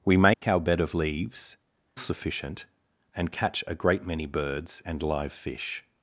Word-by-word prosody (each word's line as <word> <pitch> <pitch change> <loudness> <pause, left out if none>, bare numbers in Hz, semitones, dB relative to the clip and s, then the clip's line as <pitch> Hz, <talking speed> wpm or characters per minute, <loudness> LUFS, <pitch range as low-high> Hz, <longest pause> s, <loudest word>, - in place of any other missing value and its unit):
We 95 -1 +7
make 100 +3 +7
our 90 - +6
bed 85 0 +3
of 85 +1 -1
leaves, 75 -2 -2 0.4
sufficient, - - -3 0.5
and 85 -2 -2
catch - - 0
a - - -4
great 90 +1 +3
many 80 -3 -4
birds 70 +3 -3
and 80 -3 -5
live 75 -2 -1
fish. - - -6
85 Hz, 160 wpm, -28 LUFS, 75-90 Hz, 0.5 s, We